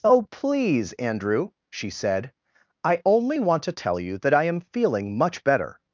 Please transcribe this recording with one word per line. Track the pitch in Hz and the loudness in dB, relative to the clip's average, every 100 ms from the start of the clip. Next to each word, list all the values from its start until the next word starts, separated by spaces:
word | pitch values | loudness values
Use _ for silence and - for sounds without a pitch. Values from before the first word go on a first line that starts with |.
"Oh, | 160 254 214 | 6 4 2
please, | - 277 285 233 131 95 | -6 -2 0 2 0 -2
Andrew," | - 120 110 101 110 196 _ _ | -4 -4 -2 0 0 -2 _ _
she | - 104 | -10 -10
said, | - 104 95 127 _ _ _ _ _ | -4 -2 -2 -6 _ _ _ _ _
"I | 160 175 | -2 0
only | 190 220 240 302 | 2 2 2 -2
want | 190 165 | 0 0
to | - | -2
tell | - - 90 | -6 -4 -4
you | 90 95 | -4 -4
that | 139 | 2
I | 143 | 2
am | 165 175 | 2 -4
feeling | - 240 220 107 101 104 | -6 -2 0 0 -2 0
much | 175 - | 0 0
better. | - 135 69 - _ | 0 0 -2 -12 _